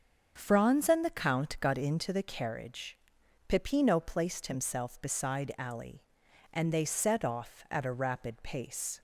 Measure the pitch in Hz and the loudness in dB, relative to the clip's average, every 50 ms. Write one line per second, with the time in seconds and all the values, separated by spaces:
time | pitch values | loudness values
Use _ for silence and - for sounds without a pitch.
0 | _ _ _ _ _ _ _ - - - 202 202 208 233 269 302 294 - 330 330 | _ _ _ _ _ _ _ -16 2 4 6 6 8 6 4 4 6 4 4 4
1 | 330 330 - - - 151 131 127 147 - - - - 139 135 135 143 143 151 165 | 4 -2 -2 0 2 2 2 2 0 -2 -4 0 0 0 0 2 0 0 0 0
2 | - - 180 196 196 - - - 127 113 - - - 120 - - - - - _ | -2 -2 -2 -2 -4 -4 -6 -6 -4 -4 -6 -8 -12 -12 -12 -12 -14 -14 -16 _
3 | _ _ _ _ _ _ _ _ _ - - 185 - - 277 285 285 240 175 165 | _ _ _ _ _ _ _ _ _ 0 0 0 2 2 2 4 6 6 4 4
4 | - - - 185 165 180 - - - - 135 131 - - - 127 123 123 - - | 2 -2 -2 -2 -2 -2 -4 -8 -8 -6 -6 -4 -4 -4 -4 -4 -4 -6 -8 -10
5 | - 139 - - - 131 135 139 143 123 - - 131 123 120 117 64 123 - - | -6 -6 -4 -2 -2 -2 -2 -2 -4 -6 -6 -6 -6 -6 -6 -8 -10 -12 -14 -18
6 | _ _ _ _ _ _ _ - - _ - 165 160 165 156 160 156 151 - - | _ _ _ _ _ _ _ -20 -20 _ -2 0 0 2 2 2 0 0 -2 0
7 | - 214 220 226 - 127 117 120 123 - - - - - - 156 131 127 123 120 | 2 2 2 2 0 -2 -2 -4 -8 -12 -18 -20 -12 -4 -4 -2 -2 -2 -2 0
8 | 131 131 127 - - 120 110 - - - - 135 113 - - - - - - - | 0 -2 -2 -4 -6 -10 -10 -10 -10 -8 -6 -6 -8 -8 -8 -8 -6 -6 -6 -8